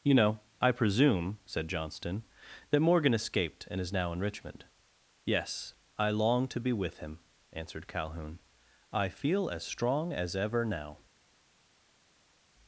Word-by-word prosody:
"You 140 Hz, -1 st, +7 dB
know, 110 Hz, -3 st, +6 dB, 0.2 s
I 125 Hz, -, +6 dB
presume," 110 Hz, -4 st, +3 dB
said 80 Hz, -4 st, -4 dB
Johnston, 85 Hz, +5 st, -4 dB, 0.5 s
"that 145 Hz, -, +6 dB
Morgan 160 Hz, -4 st, +6 dB
escaped, 105 Hz, -8 st, -1 dB
and 95 Hz, -, -4 dB
is 90 Hz, +1 st, -4 dB
now 90 Hz, -3 st, 0 dB
in 85 Hz, -, -5 dB
Richmond." 105 Hz, +2 st, -6 dB, 0.6 s
"Yes, -, -, -1 dB, 0.2 s
I 105 Hz, 0 st, +3 dB
long 115 Hz, +5 st, +3 dB
to 120 Hz, -, -4 dB
be 125 Hz, +1 st, 0 dB
with 95 Hz, -7 st, -2 dB
him," 75 Hz, +2 st, -10 dB, 0.3 s
answered 80 Hz, -1 st, -9 dB
Calhoun. 80 Hz, +1 st, -7 dB, 0.5 s
"I 95 Hz, -2 st, +1 dB
feel 175 Hz, -, 0 dB
as -, -, -5 dB
strong 140 Hz, +8 st, 0 dB
as 90 Hz, +1 st, -2 dB
ever 110 Hz, +4 st, +1 dB
now." 75 Hz, -9 st, -5 dB
105 Hz, 140 wpm, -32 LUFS, 85-125 Hz, 0.6 s, You